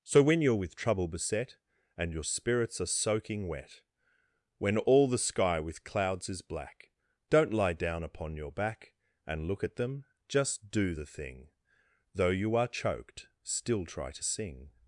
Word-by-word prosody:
So 145 - +8
when 160 +3 +6
you're 120 -9 +4
with 90 - -9
trouble 100 -6 0
beset, 80 - -3 0.4
And 85 -1 -3
your 80 -1 -6
spirits 120 +8 0
are 90 -1 -1
soaking 105 -3 0
wet, - - -10 0.8
When 100 +1 +1
all 135 +5 +7
the 125 -1 +1
sky 90 -3 +2
with 80 +1 -8
clouds 95 -2 -1
is 95 -3 -6
black, - - -11 0.4
Don't 155 -4 +6
lie 100 -6 +2
down 85 0 -3
upon 80 -1 -9
your 75 -2 -9
back 105 +5 -5 0.3
And 80 0 -5
look 100 +2 -4
at - - -3
them. 135 +3 -4 0.2
Just 140 -7 0
do 100 -6 +1
the 75 -2 -8
thing; 65 -4 -13 0.6
Though 90 +1 +3
you 110 +4 +1
are 120 +1 +3
choked, 120 - -5 0.2
still 110 -8 -1
try - - -8
to - - -10
sing. 75 -10 -3
100 Hz, 170 wpm, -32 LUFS, 85-115 Hz, 0.8 s, So